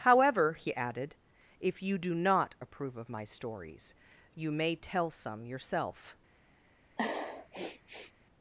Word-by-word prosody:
However," 250 - +9
he - - -3
added," 125 +3 -3 0.4
if 185 +1 -1
you 195 0 +1
do 175 0 -1
not 185 +1 +5
approve 130 0 -8
of 115 +1 -10
my 110 -3 -7
stories, 105 -7 -4 0.4
you 160 -1 -3
may 160 +2 +2
tell 165 0 0
some 110 -5 -2
yourself." 130 +2 -3
155 Hz, 115 wpm, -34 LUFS, 120-180 Hz, 0.4 s, However